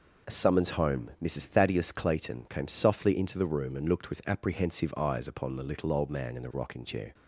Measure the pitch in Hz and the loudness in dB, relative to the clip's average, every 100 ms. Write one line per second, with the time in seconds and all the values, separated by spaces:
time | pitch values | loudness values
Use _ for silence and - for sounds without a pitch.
0 | _ _ - - 95 92 85 - 78 67 | _ _ -2 4 6 6 4 2 2 0
1 | 57 - 80 73 - 110 95 90 - - | -4 -6 -2 0 2 4 4 4 0 0
2 | 87 78 - 60 60 - 69 - 110 104 | 0 0 -2 -8 -8 -6 0 4 4 4
3 | 104 95 95 92 90 76 65 67 78 87 | 2 2 -2 0 0 0 -2 -2 0 0
4 | - - - 101 101 87 87 - 80 - | -2 -8 -4 -2 -2 0 0 0 -2 0
5 | 76 62 60 - 65 65 67 73 80 73 | 0 0 -4 -6 -6 -6 -6 -4 0 0
6 | 71 71 62 62 62 65 62 - 58 57 | 0 -4 -6 -8 -8 -8 -8 -8 -8 -8
7 | 52 - | -10 -14